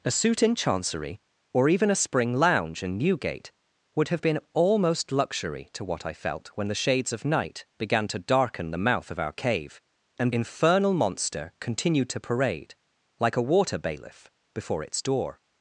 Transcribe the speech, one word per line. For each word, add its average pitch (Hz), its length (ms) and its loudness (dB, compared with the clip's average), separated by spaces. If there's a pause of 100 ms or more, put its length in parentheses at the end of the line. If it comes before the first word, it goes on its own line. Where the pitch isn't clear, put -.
A 131 60 0
suit 226 320 2
in 233 140 4
Chancery, 90 640 -2 (320)
or 131 160 6
even 196 220 4
a 190 100 2
spring 120 320 0
lounge 123 480 2
in 92 160 -4
Newgate, 117 540 -2 (440)
would 156 120 2
have 170 140 -2
been 156 180 2 (140)
almost 170 580 2
luxury 80 640 -2
to - 100 -10
what 85 240 -4
I 82 60 -6
felt 78 420 -6
when 104 140 -2
the 104 120 -4
shades 131 320 0
of 110 100 -8
night 139 420 -2 (120)
began 107 300 0
to 104 120 -6
darken 113 520 0
the 85 120 -4
mouth 113 280 0
of 85 80 -4
our 78 120 -2
cave, 87 480 -4 (380)
and 123 140 2
infernal 175 640 2
monster 92 640 -2
continued 131 500 0
to - 100 -6
parade, 120 540 -2 (460)
like 117 180 2
a 123 40 2
water 143 360 2
bailiff, 76 540 -8 (200)
before 92 320 -6
its - 160 -8
door. 117 400 -2 (220)